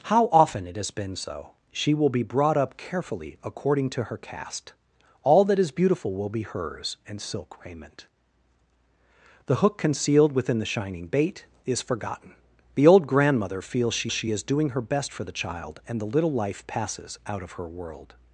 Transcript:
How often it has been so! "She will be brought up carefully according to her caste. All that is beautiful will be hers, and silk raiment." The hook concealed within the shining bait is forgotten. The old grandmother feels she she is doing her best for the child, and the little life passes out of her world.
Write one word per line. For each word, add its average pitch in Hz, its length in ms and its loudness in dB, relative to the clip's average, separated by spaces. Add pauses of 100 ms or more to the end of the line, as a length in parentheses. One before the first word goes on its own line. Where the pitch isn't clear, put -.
How 226 260 4
often 147 340 6
it 87 120 -12
has 101 140 -6
been 98 240 -6
so! 73 360 -10 (200)
"She - 220 0
will 151 160 4
be 123 140 0
brought 143 340 0
up 135 180 0
carefully 87 680 -8
according 135 480 -2
to 120 140 -6
her 110 120 -10
caste. - 560 -14 (480)
All 170 240 6
that 196 140 0
is 180 100 2
beautiful 165 460 0
will 101 140 -4
be 110 120 -4
hers, 78 560 -8 (100)
and 104 140 -10
silk - 420 -10
raiment." 82 440 -16 (1400)
The 131 100 2
hook 202 220 4
concealed 147 560 4
within 123 260 0
the 104 60 -2
shining 95 420 -6
bait 151 380 -2 (200)
is 127 160 -2
forgotten. - 540 -8 (400)
The 139 100 4
old 175 220 10
grandmother 127 540 2
feels 120 320 -2
she - 180 -4
she - 180 -4
is 107 140 -2
doing 147 260 0
her 123 120 -2
best 139 300 -4
for - 120 -8
the 87 80 -8
child, 82 560 -10
and 117 120 -4
the 107 60 -4
little 151 260 0
life 104 360 -4
passes 101 580 -8
out 101 160 -6
of 82 120 -14
her 87 140 -10
world. 82 460 -12 (200)